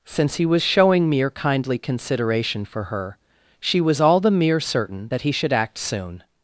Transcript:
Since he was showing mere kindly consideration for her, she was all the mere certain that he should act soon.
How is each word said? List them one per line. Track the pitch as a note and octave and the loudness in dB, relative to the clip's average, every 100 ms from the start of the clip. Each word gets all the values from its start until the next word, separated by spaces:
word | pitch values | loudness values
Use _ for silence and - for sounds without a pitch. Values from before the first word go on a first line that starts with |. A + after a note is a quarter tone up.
Since | - - D3 | -6 -2 -2
he | - | 0
was | E3 E3+ | 0 0
showing | - - F#3+ F3+ E3 | 2 4 4 4 2
mere | C#3 C3+ | 2 0
kindly | - D3 C#3 B2+ B2 | -2 -2 0 -2 -4
consideration | - B2 - B2+ A2+ A2+ A2+ G#2+ | -4 -6 -4 -2 0 0 -2 -6
for | G2+ A2 | -6 -8
her, | G2 G#2 F#2+ - _ _ _ _ | -6 -6 -8 -12 _ _ _ _
she | - F3+ | -2 0
was | D#3+ D3 | 2 4
all | D#3 F3+ | 4 6
the | G#3 | 4
mere | G3 D#3+ D#3+ | 4 2 2
certain | - C3 G2+ F#2+ A2 | 0 -4 -4 -8 -6
that | B2+ | -4
he | D3 | -2
should | C3+ - | -2 0
act | B2 A2 - | 0 -2 -6
soon. | - G#2 F2+ F2+ _ _ | -6 -6 -8 -12 _ _